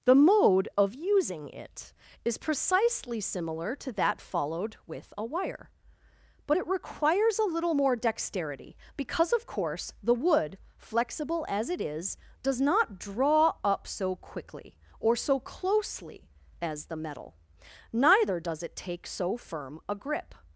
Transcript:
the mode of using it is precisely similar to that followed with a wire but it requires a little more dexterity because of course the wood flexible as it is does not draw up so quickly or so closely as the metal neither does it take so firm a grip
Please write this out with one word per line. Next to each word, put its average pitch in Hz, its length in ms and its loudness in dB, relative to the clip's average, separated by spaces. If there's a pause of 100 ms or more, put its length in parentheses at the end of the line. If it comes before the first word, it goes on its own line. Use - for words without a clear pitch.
the 254 100 8
mode 277 600 6
of 202 200 2
using 269 540 0
it - 440 -14 (320)
is 233 140 0
precisely 311 800 -2
similar 165 540 -4
to - 160 -8
that 185 280 0
followed 165 580 -4 (100)
with 143 300 -12
a 220 80 -4
wire 320 460 -6 (760)
but - 120 4
it 370 120 0
requires 381 720 0
a 427 120 2
little 330 220 0
more 269 220 2
dexterity 170 800 -4 (180)
because - 380 0
of 466 140 0
course 170 460 -4 (100)
the 233 100 4
wood 226 460 2 (180)
flexible 269 720 -4
as 220 220 -2
it 320 100 -4
is 160 340 -4 (280)
does 262 180 0
not 285 380 2
draw 285 540 2 (100)
up - 240 0
so 185 280 -4
quickly - 600 -12 (220)
or 226 160 2
so 277 240 0
closely - 880 -2 (320)
as 156 240 -4
the 165 100 -6
metal 156 380 -8 (580)
neither 262 480 4
does 160 220 -6
it 170 140 -10
take 175 320 -8
so 185 280 -2
firm 151 440 -10 (100)
a 202 60 -2
grip 254 400 -8 (200)